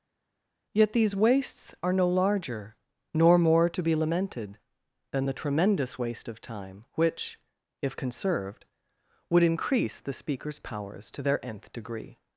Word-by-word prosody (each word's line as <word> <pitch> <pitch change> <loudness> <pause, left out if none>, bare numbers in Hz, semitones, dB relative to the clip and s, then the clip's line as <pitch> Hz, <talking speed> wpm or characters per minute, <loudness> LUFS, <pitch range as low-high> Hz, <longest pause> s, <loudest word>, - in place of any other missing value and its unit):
Yet 215 0 +5
these 215 -4 +3
wastes 250 +7 +2
are 180 +1 +1
no 185 -1 +3
larger, 180 - 0 0.4
nor 165 +2 +7
more 165 0 +5
to 175 +1 -3
be 165 -1 +2
lamented 155 - -2 0.5
than 135 -1 -1
the 135 - 0
tremendous 145 0 +1
waste 120 -2 -4
of 115 -1 -9
time 100 -2 -10
which, 165 0 0 0.4
if 135 -1 -2
conserved 125 - -3 0.6
would 175 0 +5
increase 170 - +1
the 140 - -5
speaker's 150 +2 -5
powers 105 -2 -9
to 140 - -8
their 140 +1 +1
nth 110 -5 -10
degree. 115 -1 -9
155 Hz, 140 wpm, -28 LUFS, 120-180 Hz, 0.6 s, nor